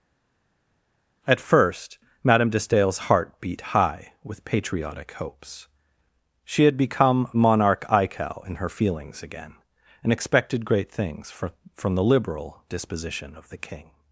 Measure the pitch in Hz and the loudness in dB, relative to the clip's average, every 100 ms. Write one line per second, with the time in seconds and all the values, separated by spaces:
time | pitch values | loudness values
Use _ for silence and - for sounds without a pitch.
0 | _ _ _ _ _ _ _ _ _ _ | _ _ _ _ _ _ _ _ _ _
1 | _ _ - 127 - 151 92 - - - | _ _ 0 0 4 4 4 0 -16 -20
2 | _ _ 131 117 117 107 - 110 98 92 | _ _ 4 4 4 0 2 2 2 0
3 | - 98 85 _ 95 85 - 107 87 82 | 2 2 2 _ -10 -10 -2 2 2 -2
4 | - _ 107 107 - 113 - 90 73 76 | -18 _ -16 -14 -4 -4 -2 -6 -6 -10
5 | 73 - 80 _ - - - _ _ _ | -16 -12 -12 _ -20 -20 -20 _ _ _
6 | _ _ _ _ - - 147 135 131 - | _ _ _ _ -6 2 2 4 -4 2
7 | 131 127 120 117 117 110 101 95 - 107 | 4 4 0 2 4 6 4 2 2 2
8 | 98 - 76 - 92 87 90 - 104 80 | 2 -4 -8 -8 -10 -8 -8 -2 -2 -2
9 | 73 - 78 76 80 - _ _ _ _ | -10 -16 -16 -14 -16 -20 _ _ _ _
10 | 117 117 - 131 - 127 110 107 95 - | -2 -2 2 0 0 -8 0 -2 -2 -6
11 | 92 78 - - 90 _ - - 101 92 | -6 -8 -16 -12 -12 _ -20 -8 -2 0
12 | 107 131 104 78 78 - _ - - 82 | 2 2 0 -10 -12 -16 _ -10 -8 -8
13 | 82 - 69 80 - 82 - 78 78 _ | -8 -10 -14 -18 -20 -18 -14 -16 -18 _
14 | _ | _